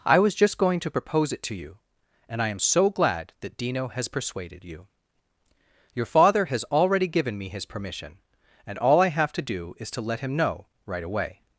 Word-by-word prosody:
"I - - +7
was 205 -1 +3
just 205 0 +4
going 185 -3 +2
to 160 - -5
propose 155 0 -1
it - - -8
to 115 - -5
you, 95 +1 -13 0.5
and 115 0 -5
I 110 - 0
am 100 -2 -7
so 180 - +5
glad 160 - 0
that - - -12
Dino 130 +1 -4
has 125 -1 -4
persuaded 90 -9 -7
you. 90 +2 -15 1.1
Your 120 -2 -3
father 195 - +6
has 120 -6 -3
already 185 +6 +3
given 145 - -1
me 95 -1 -8
his 100 0 -8
permission 100 -5 -10 0.5
and - - -9
all - - +6
I 190 - +6
have 155 -3 0
to - - -4
do 90 -8 -7
is 110 - -9
to - - -6
let 115 +1 -4
him 135 0 -5
know 160 0 -1 0.2
right 90 -4 -6
away. 100 +4 -5
125 Hz, 205 wpm, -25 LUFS, 100-165 Hz, 1.1 s, I